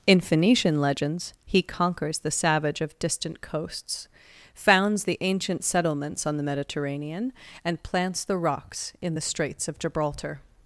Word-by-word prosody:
In 190 -2 +10
Phoenician 170 -1 +5
legends 145 +4 -1
he 190 - +4
conquers 170 -3 -1
the 155 - -4
savage 155 -1 +2
of 155 -1 -5
distant 170 -2 -2
coasts, - - -6 0.5
founds 205 0 +5
the 180 - -1
ancient 185 -1 -1
settlements 155 -5 +1
on 150 -1 -1
the 145 - -3
Mediterranean, 145 - -4 0.3
and 170 -2 -2
plants 185 -1 -1
the 195 - -1
rocks 165 -5 -3
in 170 -3 -3
the 155 - -4
Straits 150 0 -2
of 165 - -7
Gibraltar." 155 -2 -3
165 Hz, 145 wpm, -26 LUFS, 150-180 Hz, 0.5 s, In